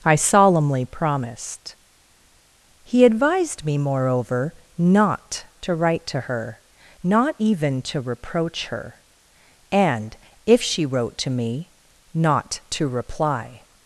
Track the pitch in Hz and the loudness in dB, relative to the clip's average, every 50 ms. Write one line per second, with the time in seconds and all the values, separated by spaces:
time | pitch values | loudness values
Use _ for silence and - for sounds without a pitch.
0 | - 165 156 147 - - - 202 196 196 180 160 151 143 139 131 127 - - - | 4 4 2 4 2 4 6 6 6 6 6 4 2 0 0 -2 -4 -6 -6 -4
1 | 170 156 143 139 120 117 113 - - - - - _ - - _ _ _ _ _ | -2 -2 -2 -2 -6 -8 -10 -14 -14 -14 -14 -16 _ -20 -20 _ _ _ _ _
2 | _ _ _ _ _ _ _ _ _ _ _ _ _ _ _ _ _ - - 247 | _ _ _ _ _ _ _ _ _ _ _ _ _ _ _ _ _ -2 6 6
3 | 247 240 220 220 277 302 359 381 349 302 - - 156 151 147 143 143 139 135 131 | 6 6 6 4 2 2 2 0 -2 -2 -6 -6 -4 -2 -2 0 0 0 0 0
4 | 131 131 127 127 117 - 127 123 131 165 - - - _ _ - 170 175 190 208 | 0 0 0 0 -2 -2 -2 -2 -2 -4 -8 -12 -20 _ _ 0 4 4 6 6
5 | 214 185 135 - - _ - - - - _ _ - - 180 160 170 170 165 - | 4 2 0 -4 -8 _ -12 -12 -12 -16 _ _ -6 -4 -2 0 0 0 0 -2
6 | - - - 135 - - 127 113 110 117 110 - _ _ _ _ - - - _ | -6 -6 -6 -6 -6 -4 -6 -6 -6 -8 -12 -16 _ _ _ _ -20 -20 -20 _
7 | - 175 202 220 254 302 302 - 214 214 220 160 151 143 135 131 - - - 151 | -2 2 2 2 2 0 -2 -2 0 0 0 0 0 -2 -2 -2 -6 -6 -6 -6
8 | 120 127 120 _ - - - 170 165 165 - - - - 120 110 - - - _ | -6 -6 -8 _ -10 -6 -4 -4 -4 -4 -6 -10 -10 -8 -10 -10 -10 -14 -18 _
9 | _ _ _ _ _ _ _ _ _ _ _ _ _ _ - 196 196 165 123 110 | _ _ _ _ _ _ _ _ _ _ _ _ _ _ 0 2 2 2 0 -2
10 | 107 110 - - - - _ _ _ - 233 247 - - - - 156 135 131 127 | -6 -10 -14 -18 -20 -20 _ _ _ 4 4 4 4 -4 -4 -4 -4 -2 -2 -2
11 | 120 - - - - 135 127 123 117 113 117 143 175 _ _ _ _ _ _ _ | -2 -4 -6 -8 -6 -4 -4 -2 -4 -4 -6 -8 -10 _ _ _ _ _ _ _
12 | _ _ - 160 165 160 143 120 - - - - _ _ - - 165 135 123 120 | _ _ -2 0 2 2 2 0 -2 -4 -12 -14 _ _ -6 -4 -4 -4 -4 -6
13 | 117 - - - 156 151 139 117 - 123 123 107 - _ _ _ _ | -6 -8 -4 -2 -2 -2 -2 -4 -6 -12 -18 -20 -20 _ _ _ _